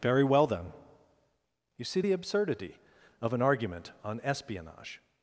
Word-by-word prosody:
"Very 130 +2 +5
well 140 +2 +7
then. 90 - -5 1.0
You 120 - -10
see 185 +10 0
the 195 +1 +3
absurdity 185 - -2 0.4
of 115 +1 -2
an 125 0 +1
argument 115 -11 +1
on 105 +2 -6
espionage. 115 -13 -6
125 Hz, 140 wpm, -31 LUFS, 105-140 Hz, 1.0 s, well